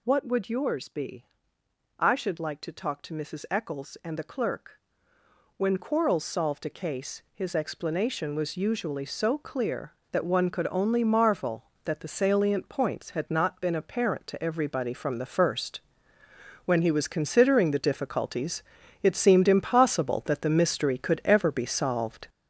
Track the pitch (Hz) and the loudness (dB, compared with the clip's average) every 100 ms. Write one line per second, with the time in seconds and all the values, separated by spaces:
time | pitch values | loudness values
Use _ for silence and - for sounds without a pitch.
0 | - 285 - 240 190 233 285 147 - 156 | 2 0 2 -4 -2 -2 -2 -4 -6 -8
1 | 131 113 _ _ _ _ _ _ _ - | -8 -10 _ _ _ _ _ _ _ 0
2 | 170 254 208 165 160 147 - - 170 143 | 0 2 -2 -4 -6 -6 -12 -8 -6 -6
3 | - 160 147 156 - 202 226 143 139 - | -8 -8 -8 -10 -4 -4 -4 -10 -10 -12
4 | 170 156 - - 226 117 - - _ _ | -8 -8 -8 -4 -4 -4 -10 -20 _ _
5 | _ _ _ _ _ _ 190 190 - 311 | _ _ _ _ _ _ 0 0 0 0
6 | 320 170 - 185 156 143 147 - 170 131 | 2 0 -2 -2 -2 -2 -8 -6 -6 -6
7 | 139 - _ _ 185 165 156 - 165 165 | -8 -14 _ _ -4 -2 -4 -6 -4 -2
8 | 233 - 151 147 151 175 202 220 160 139 | -2 -2 -4 -2 -4 -2 -2 -2 -4 -6
9 | 139 - 214 294 - 277 202 120 151 _ | -6 -2 -2 -2 -4 -4 -2 -2 -8 _
10 | _ 175 175 185 180 180 165 185 208 240 | _ -4 0 2 2 0 -2 0 0 2
11 | 226 220 226 202 127 113 _ _ - 156 | 2 4 2 2 -4 -6 _ _ -6 -6
12 | 156 - 196 202 202 202 - - 226 104 | -8 -2 2 4 2 0 -4 -2 -2 -2
13 | - 170 - 160 180 _ 180 165 - - | -6 -6 -2 0 0 _ -2 -2 -4 -2
14 | 240 147 - - 165 160 147 131 123 120 | -2 -2 -6 -6 -6 -2 -2 -2 -4 -4
15 | 143 120 127 - 165 113 - - _ _ | -4 -4 -4 2 2 0 -10 -14 _ _
16 | _ _ - - - - - 170 170 151 | _ _ -20 -20 -20 -10 0 2 4 2
17 | - 165 151 240 254 269 165 143 147 131 | -2 -4 2 6 6 6 4 2 0 -2
18 | 139 - 113 127 151 - _ - - _ | -4 -4 -2 -4 -4 -6 _ -20 -20 _
19 | 196 - 202 185 185 190 - 247 254 - | 0 4 8 8 8 4 4 4 4 2
20 | 135 - - 147 156 160 170 - 143 127 | 0 -2 -2 -2 2 2 2 2 0 0
21 | - 160 - 208 165 131 - - 139 120 | -2 0 4 4 4 -2 -4 -4 -2 -2
22 | 113 - - _ | -4 -6 -20 _